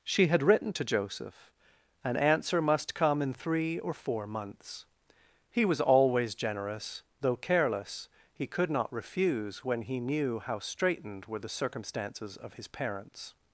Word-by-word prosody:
She 190 Hz, -2 st, +5 dB
had 175 Hz, +2 st, +4 dB
written 210 Hz, +1 st, +5 dB
to 145 Hz, -, -2 dB
Joseph 100 Hz, -4 st, -3 dB, 0.5 s
an 120 Hz, -1 st, -1 dB
answer 155 Hz, +3 st, +4 dB
must 150 Hz, 0 st, +2 dB
come 150 Hz, -3 st, +3 dB
in 140 Hz, -2 st, -1 dB
three 165 Hz, +4 st, -1 dB
or -, -, -4 dB
four 110 Hz, -8 st, -4 dB
months. 105 Hz, -1 st, -9 dB, 0.6 s
He 235 Hz, -2 st, +3 dB
was 170 Hz, -6 st, +2 dB
always 125 Hz, -4 st, +5 dB
generous, 105 Hz, -1 st, -5 dB, 0.2 s
though 130 Hz, -3 st, +2 dB
careless. 165 Hz, -, 0 dB, 0.3 s
He -, -, -4 dB
could 180 Hz, -1 st, -1 dB
not 145 Hz, -, 0 dB
refuse, 115 Hz, -, -2 dB
when 120 Hz, -2 st, 0 dB
he 130 Hz, +2 st, -5 dB
knew 130 Hz, -2 st, -1 dB
how 110 Hz, 0 st, -5 dB
straitened 105 Hz, -, -2 dB
were 110 Hz, -1 st, -6 dB
the -, -, -10 dB
circumstances 100 Hz, 0 st, -5 dB
of -, -, -14 dB
his -, -, -11 dB
parents. 100 Hz, -1 st, -7 dB
130 Hz, 155 wpm, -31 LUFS, 105-160 Hz, 0.6 s, She